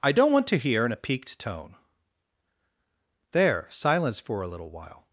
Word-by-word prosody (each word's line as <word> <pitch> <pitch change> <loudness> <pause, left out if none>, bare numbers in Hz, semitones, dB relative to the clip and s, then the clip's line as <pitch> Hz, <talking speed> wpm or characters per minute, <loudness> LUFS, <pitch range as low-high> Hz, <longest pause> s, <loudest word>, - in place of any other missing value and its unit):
I - - +5
don't 270 +5 +5
want 280 -2 +4
to 200 - +3
hear," 125 -7 +1
in 120 - 0
a 110 - -3
piqued 130 +4 -6
tone. - - -10 1.6
There - - +3
silence 150 - 0
for 105 -3 -6
a 95 - -6
little 85 -2 -12
while. 80 -1 -18
125 Hz, 175 wpm, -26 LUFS, -, 1.6 s, I